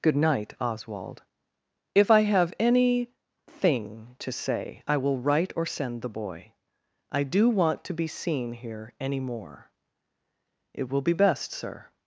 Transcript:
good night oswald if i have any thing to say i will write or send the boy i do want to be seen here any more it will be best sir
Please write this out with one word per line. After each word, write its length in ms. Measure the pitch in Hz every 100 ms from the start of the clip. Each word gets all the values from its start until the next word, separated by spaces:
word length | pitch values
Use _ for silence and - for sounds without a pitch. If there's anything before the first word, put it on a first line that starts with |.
good 140 | 160
night 380 | 139 160 127 107 -
oswald 640 | 120 110 - 101 101 - _ _ _ _ _ _ _
if 160 | 202 202
i 120 | 220
have 320 | 208 196 170 -
any 500 | 233 247 247 247 247 _ _ _ _
thing 680 | - 180 127 107 110 117 123
to 120 | -
say 520 | - - 113 - 135 -
i 100 | 147
will 220 | 139 131
write 320 | 131 147 180
or 100 | -
send 360 | 165 - 131 120
the 80 | 120
boy 440 | 110 104 85 92 _ _ _ _ _ _
i 120 | 143
do 260 | 139 180 233
want 340 | 208 160 -
to 80 | -
be 140 | 165 160
seen 460 | - - 143 120
here 400 | 117 117 110 110 _
any 180 | 135 135
more 520 | 131 117 85 71 - _ _ _ _ _ _ _ _ _ _
it 160 | - 127
will 120 | 139
be 120 | 135
best 400 | 170 196 139 -
sir 360 | - 107 85 - _